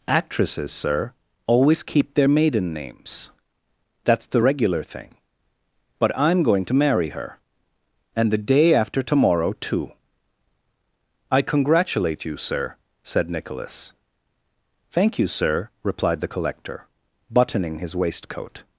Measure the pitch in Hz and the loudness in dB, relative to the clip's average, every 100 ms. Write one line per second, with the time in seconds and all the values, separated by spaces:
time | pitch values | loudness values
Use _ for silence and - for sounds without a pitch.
0 | - 143 - - 95 - 73 - 76 73 | 0 -2 -2 -2 -2 -2 -6 -4 -2 -2
1 | 113 _ _ _ - 120 139 156 - 151 | -4 _ _ _ 0 4 4 2 2 0
2 | - - 139 151 156 117 90 78 67 52 | 2 2 4 4 2 0 -2 -6 -10 -14
3 | - - - _ _ _ _ _ _ _ | -8 -8 -8 _ _ _ _ _ _ _
4 | - 113 - 123 120 143 104 82 71 - | 0 0 0 2 2 2 0 0 -6 -14
5 | 50 _ _ _ _ _ _ _ _ _ | -16 _ _ _ _ _ _ _ _ _
6 | 110 - 151 180 135 98 92 135 147 107 | -2 2 2 2 2 2 2 0 2 0
7 | 80 69 57 - _ _ _ _ _ _ | -2 -6 -12 -16 _ _ _ _ _ _
8 | _ 113 113 107 104 135 165 135 110 135 | _ -2 0 0 2 4 4 4 2 -4
9 | 127 143 110 85 92 104 - 98 76 - | 0 2 4 2 0 -4 -4 -4 -4 -12
10 | _ _ _ _ _ _ _ _ _ _ | _ _ _ _ _ _ _ _ _ _
11 | _ _ _ 135 139 147 139 165 185 - | _ _ _ 0 2 0 2 2 2 -2
12 | 87 78 80 73 - 73 65 - _ _ | -2 -2 -8 -8 -4 -4 -4 -10 _ _
13 | - 95 85 85 - - 50 - - _ | -4 -2 -2 -6 -6 -10 -8 -8 -10 _
14 | _ _ _ _ _ _ _ _ _ 170 | _ _ _ _ _ _ _ _ _ 0
15 | 214 - 95 - 82 78 110 _ 101 - | 0 0 0 0 0 -2 -4 _ -6 -2
16 | 90 82 82 92 80 - - 67 - _ | -2 -2 -4 -4 -4 -6 -14 -14 -16 _
17 | _ _ _ 117 127 104 85 80 87 87 | _ _ _ 0 2 0 -4 -6 -6 -2
18 | 87 - - - - - _ | -2 -2 -10 -12 -12 -16 _